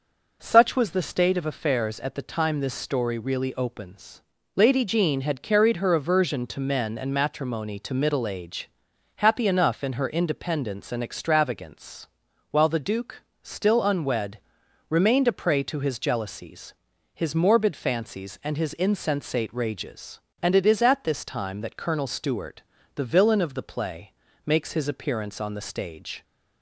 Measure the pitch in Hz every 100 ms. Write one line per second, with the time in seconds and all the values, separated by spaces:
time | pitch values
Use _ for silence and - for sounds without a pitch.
0 | _ _ _ _ - 226 240 - 214 185
1 | - - 180 180 151 - 156 127 110 110
2 | 135 - - - 160 151 135 - - 131
3 | 120 117 117 131 131 127 123 - 92 95
4 | - - _ _ _ - 226 262 214 226
5 | 180 135 139 147 - 214 220 180 185 165
6 | 139 185 165 135 123 - 135 139 110 113
7 | 135 139 147 - 127 117 107 104 - 131
8 | 147 143 113 95 85 - - _ _ _
9 | _ - 214 226 214 185 147 - 135 123
10 | 135 170 170 147 - 160 113 98 - 120
11 | 120 - - 156 139 113 80 - - -
12 | - _ _ _ _ 147 156 156 139 226
13 | 240 - _ _ - - 208 233 202 190
14 | 139 117 104 - _ _ _ _ _ 160
15 | 196 262 247 - - 143 135 147 135 123
16 | 147 120 107 - 87 - - _ _ _
17 | _ _ 160 165 175 226 202 - 147 120
18 | 110 98 98 - 151 151 156 - 190 202
19 | - 143 - 127 110 120 113 104 - -
20 | - - _ _ 175 185 185 214 240 269
21 | - 147 - 123 95 98 110 - - 156
22 | 135 - 143 113 80 - _ _ _ -
23 | 123 165 214 214 165 127 - - 101 82
24 | 95 _ _ _ - 160 - 165 139 139
25 | - 117 104 - 104 104 - - 92 80
26 | - - _ _ _ _